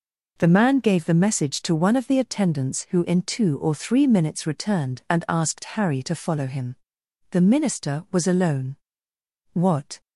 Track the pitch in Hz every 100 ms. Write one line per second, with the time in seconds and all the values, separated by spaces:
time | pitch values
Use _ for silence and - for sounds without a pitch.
0 | _ _ _ _ 170 180 247 277 226 185
1 | 165 165 202 - 147 - - 160 185 254
2 | 240 269 247 - 185 139 131 160 - 180
3 | 170 175 - - 196 139 160 151 - 247
4 | 285 202 156 - 160 - 208 196 135 131
5 | _ 170 - 165 160 - - - 196 135
6 | - 165 - 151 135 135 123 - _ _
7 | _ _ _ 180 185 277 285 - 151 143
8 | - 185 185 180 180 139 131 139 _ _
9 | _ _ _ _ _ 175 185 147 - -
10 | _